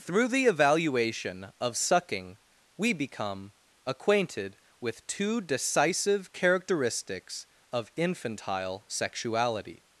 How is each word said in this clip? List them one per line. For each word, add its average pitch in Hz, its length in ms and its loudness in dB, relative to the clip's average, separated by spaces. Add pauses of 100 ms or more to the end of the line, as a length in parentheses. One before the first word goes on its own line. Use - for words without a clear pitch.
Through 220 280 2
the 262 180 2
evaluation 127 1120 2
of 120 180 -2
sucking 95 640 0 (360)
we 226 160 0
become 104 600 -6 (320)
acquainted 139 720 0 (220)
with - 260 -6
two 220 360 -2
decisive 170 920 0
characteristics 180 1120 -2 (260)
of 120 240 -4
infantile 104 920 -4
sexuality. 110 960 -2 (160)